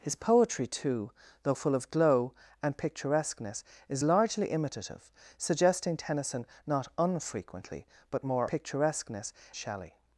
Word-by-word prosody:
His 145 Hz, -1 st, -2 dB
poetry, 225 Hz, -, +5 dB
too, 120 Hz, -4 st, -3 dB, 0.3 s
though 140 Hz, -, +3 dB
full 135 Hz, +1 st, +1 dB
of 130 Hz, 0 st, -3 dB
glow 130 Hz, -6 st, +5 dB, 0.3 s
and 145 Hz, -2 st, -1 dB
picturesqueness, 150 Hz, -8 st, -2 dB, 0.2 s
is 140 Hz, 0 st, -2 dB
largely 205 Hz, +6 st, +4 dB
imitative, 155 Hz, -4 st, -5 dB, 0.3 s
suggesting 180 Hz, 0 st, +3 dB
Tennyson 140 Hz, -5 st, -3 dB, 0.2 s
not 140 Hz, -4 st, 0 dB
unfrequently, 160 Hz, -, -3 dB, 0.2 s
but -, -, -3 dB
more 125 Hz, -2 st, 0 dB
picturesqueness 150 Hz, -8 st, -2 dB, 0.2 s
Shelley. -, -, -8 dB
145 Hz, 120 wpm, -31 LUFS, 130-165 Hz, 0.3 s, poetry